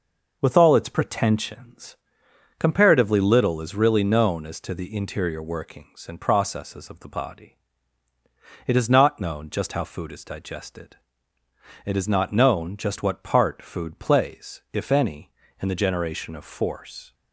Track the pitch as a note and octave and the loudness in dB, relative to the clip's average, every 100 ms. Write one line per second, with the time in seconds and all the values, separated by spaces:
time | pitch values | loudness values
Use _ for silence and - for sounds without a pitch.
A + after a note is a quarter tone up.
0 | _ _ _ _ C3 F3 E3+ B2+ - - | _ _ _ _ 2 6 8 6 2 -6
1 | B2+ - A2+ G#2+ - - - _ - - | -6 -2 0 0 -2 -12 -20 _ -20 -20
2 | _ _ _ _ _ _ D#3+ E3+ G3+ D3 | _ _ _ _ _ _ -2 4 6 6
3 | G#2 G#2 G2 A#2+ G2 D#2+ D#2+ G2 A2+ A2 | 4 4 4 4 4 -2 -8 0 2 2
4 | G2+ A2 G#2+ E2+ D#2 - - F2+ F2 G#2+ | 2 2 2 -2 -8 -12 -8 -8 -6 -6
5 | G2 A2 F2 D#2+ D#2+ E2 D#2 - - - | -6 -4 -4 -4 -6 -8 -8 -16 -20 -20
6 | - E2+ - G#2 G2 D2 D2 - - - | -16 -6 0 0 0 -8 -12 -18 -18 -18
7 | D2 D2 C#2 - - _ _ _ _ _ | -12 -10 -10 -14 -20 _ _ _ _ _
8 | _ _ _ _ - - - B2 A2+ C3 | _ _ _ _ -20 -10 0 0 4 6
9 | C#3+ - F2+ D2+ D#2 - - - E2 - | 4 2 -6 -6 -6 -6 -4 -6 -8 -10
10 | D#2+ D2+ - D#2 - D2 - - - _ | -12 -14 -14 -14 -12 -14 -14 -20 -20 _
11 | _ _ _ _ _ _ - - - G2 | _ _ _ _ _ _ -20 -12 -4 -2
12 | F#2+ G2 F#2+ G2+ C3 F#2 E2 G2+ G#2 - | 0 0 0 2 4 2 -4 -6 -6 -2
13 | G2+ F#2+ - B2+ F#2+ - - - E2 - | -4 -4 0 2 2 -4 -12 -8 -8 -8
14 | - C#3+ D2 - - - _ G#2+ - C#3+ | 0 0 0 -10 -20 -20 _ -8 -2 0
15 | A#2 D2 - _ _ _ G2 F#2 G2 F2+ | 0 -6 -18 _ _ _ -4 0 -2 0
16 | E2+ D#2+ - D#2+ - - G2 C#2+ - - | -4 -6 -10 -14 -16 -6 -4 -4 -14 -20
17 | - _ _ | -20 _ _